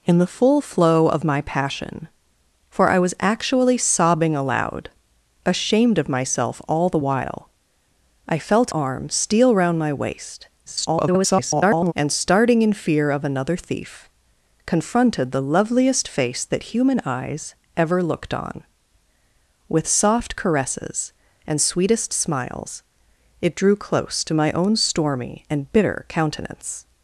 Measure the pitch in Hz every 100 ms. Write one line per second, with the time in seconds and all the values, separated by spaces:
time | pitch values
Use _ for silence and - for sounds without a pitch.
0 | - 175 180 - 254 294 - - 165 160
1 | 160 151 156 139 147 139 139 - - -
2 | 160 _ _ _ _ _ _ - 185 185
3 | 180 - 190 226 - 254 254 247 - -
4 | 170 170 160 151 135 113 - - - _
5 | _ _ _ _ - 180 - 214 240 180
6 | 139 131 135 - 117 117 - 160 180 160
7 | 139 135 - - - _ _ _ _ _
8 | _ _ - 160 - 208 247 160 135 127
9 | 147 - - 214 254 202 175 165 151 135
10 | 113 - - - - _ - - - 165
11 | - 185 190 190 - 147 190 165 175 -
12 | 147 - - 185 233 233 220 202 - 151
13 | 147 139 143 135 135 180 - - - -
14 | - _ _ _ _ _ - 170 - 233
15 | 247 - 127 135 135 165 214 240 262 262
16 | - - 123 127 - - - 226 262 254
17 | - 127 131 151 - _ _ - 160 180
18 | 175 135 - - - - _ _ _ _
19 | _ _ _ _ _ _ _ 160 160 -
20 | 208 233 - - 190 151 127 - - -
21 | - _ _ _ - 151 - - 196 226
22 | - - - 139 123 - - - _ _
23 | _ _ _ _ 175 - 190 202 - -
24 | - - - 156 151 - 190 220 - -
25 | 151 131 120 - _ 147 139 220 165 -
26 | - - 156 - - - - - - _